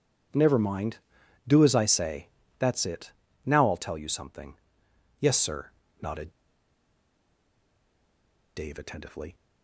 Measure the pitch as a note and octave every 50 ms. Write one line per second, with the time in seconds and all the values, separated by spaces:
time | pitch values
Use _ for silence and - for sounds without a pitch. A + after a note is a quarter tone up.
0 | _ _ _ _ _ _ - C#3 D3+ D#3 C#3 A#2 G#2+ G2+ G2 F#2+ G2+ A2+ - -
1 | _ _ _ _ _ _ _ _ _ A#2+ C#3 D3+ D3+ C3+ C3 A#2+ A2 - - -
2 | F2 D#2+ D2+ C#2 - _ _ _ _ _ _ _ C3 B2+ - - - F#2 E2 -
3 | - - _ _ _ _ _ _ _ C3 C#3+ D3+ C3 G#2+ F2+ - - - E2 D#2+
4 | D2+ D2 - - - - _ - D2 C#2 C#2 _ _ _ _ _ _ _ _ _
5 | _ _ _ _ C#3 C#3+ B2 - - - D#2 C#2+ C#2+ - _ _ _ _ _ _
6 | - D2+ D#2 D2+ D#2 D#2+ _ _ _ _ _ _ _ _ _ _ _ _ _ _
7 | _ _ _ _ _ _ _ _ _ _ _ _ _ _ _ _ _ _ _ _
8 | _ _ _ _ _ _ _ _ _ _ _ - D#2 D2+ D2 - D2 - - E2
9 | D2+ D2 - D2+ D2+ D#2+ - _ _ _ _ _